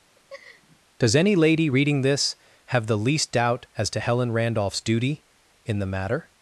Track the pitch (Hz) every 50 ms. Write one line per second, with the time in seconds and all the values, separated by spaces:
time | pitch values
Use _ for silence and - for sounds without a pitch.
0 | _ _ _ _ _ _ 539 554 - - - _ _ _ _ _ _ _ _ _
1 | 131 113 104 147 175 208 208 170 156 160 160 156 165 151 127 131 143 147 147 139
2 | 127 135 143 135 - - - _ _ _ _ _ _ - - 123 110 107 113 104
3 | 104 127 156 151 - - - 123 120 120 120 123 - _ _ - 107 - - 110
4 | - 117 120 123 123 120 113 113 113 117 113 110 101 98 - - - 113 113 117
5 | 120 131 151 - _ _ _ _ _ _ _ _ _ - 107 101 101 95 98 95
6 | 95 98 120 156 - _ _ _